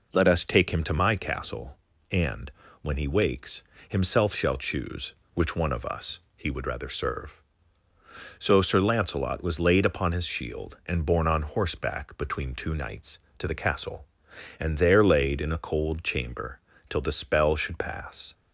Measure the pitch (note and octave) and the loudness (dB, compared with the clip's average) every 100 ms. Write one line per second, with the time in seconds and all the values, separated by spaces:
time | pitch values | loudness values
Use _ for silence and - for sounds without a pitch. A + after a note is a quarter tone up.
0 | _ F#2 F#2 F2 - G2 E2+ E2 D#2+ D#2 | _ 4 6 4 4 4 4 0 0 2
1 | F#2+ A2 - - - - - - _ _ | 2 0 -4 -6 -6 -10 -10 -16 _ _
2 | _ F#2 D2+ G#1+ - - - - D2+ C#2+ | _ -2 0 -4 -12 -16 -20 -10 -6 -2
3 | C#2+ F2+ D2+ B1 - - _ - - G2 | 0 2 2 -2 -10 -12 _ -20 -4 0
4 | F#2+ A#2+ G#2 - D2 C2 - C#2 - - | 2 4 2 0 -2 -2 -4 -4 -6 -10
5 | - _ _ - D#2+ - D#2 B1 - - | -12 _ _ 0 0 0 -2 -2 -6 -6
6 | - - _ _ - C#2 C2 B1 C2 - | -6 -6 _ _ -6 -4 -6 -6 -4 -2
7 | C2 A1+ - - _ _ _ _ _ _ | -2 -4 -12 -18 _ _ _ _ _ _
8 | _ - - - - G2 F#2 G2 G2+ A#2 | _ -18 -18 -6 6 6 6 4 4 2
9 | F#2+ C#2+ B1+ C2 F2 D#2+ F2 F#2 F#2+ - | 0 -2 -4 -4 -2 2 4 6 4 0
10 | F2+ F2 E2+ - A#1+ - - - - F2 | -2 0 -2 -4 -8 -10 -12 -14 -4 -2
11 | D#2+ E2+ D#2+ D#2+ D2+ - F#2 - - - | 2 2 4 0 -2 -2 -2 -2 -4 -6
12 | C#2+ - - - C2+ B1 E2 D#2 A#1+ G#1 | -10 -10 -6 -4 -4 -6 -4 -4 -6 -8
13 | - - _ _ - - - - - - | -10 -12 _ _ -6 -2 -2 -2 -6 -10
14 | - _ _ - - - D#2+ D#2 F2 G2 | -16 _ _ -18 -18 -4 -2 4 6 8
15 | G#2 D2+ C#2 C#2+ D#2 E2 - D#2 D#2 D#2+ | 8 6 2 -2 -2 -4 -2 -2 0 -2
16 | - C#2+ B1 B1 B1 - _ _ _ D2+ | -4 -6 -6 -8 -10 -12 _ _ _ -2
17 | C#2 - - D2+ D2+ D2+ - E2 - - | 0 0 2 4 4 2 -2 -6 -8 -8
18 | - - - - _ | -10 -10 -10 -14 _